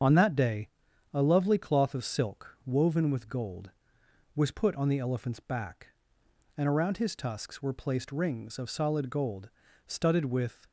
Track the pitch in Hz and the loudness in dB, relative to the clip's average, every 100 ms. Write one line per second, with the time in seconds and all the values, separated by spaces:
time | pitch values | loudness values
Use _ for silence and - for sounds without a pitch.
0 | 131 156 202 143 123 107 101 _ _ _ | 8 8 6 2 0 -2 -8 _ _ _
1 | _ 143 143 180 185 214 - 143 139 131 | _ 0 4 4 4 0 2 2 2 -2
2 | - - 110 - - - - 131 170 160 | -4 -2 -2 -4 -20 -14 -2 2 4 2
3 | 156 135 - 127 107 90 95 _ _ _ | 2 0 -4 -6 -6 -8 -14 _ _ _
4 | _ _ _ 143 147 - 214 143 139 139 | _ _ _ -2 -2 2 0 2 0 0
5 | 123 127 123 113 - 127 95 - - _ | -2 -4 -4 -8 -6 -6 -6 -12 -20 _
6 | _ _ _ _ _ - 143 147 175 202 | _ _ _ _ _ -4 0 2 0 -2
7 | 220 - 123 107 - - 139 131 - 131 | -4 -2 -6 -6 -12 -6 -6 -4 -2 -2
8 | - 139 175 117 110 - 123 - 151 151 | -4 -4 -2 -4 -8 -10 -8 -2 -2 0
9 | 131 147 131 98 101 _ _ _ _ - | -2 -2 -2 -4 -12 _ _ _ _ 0
10 | 165 151 131 127 120 - _ | 2 2 0 -2 -2 -6 _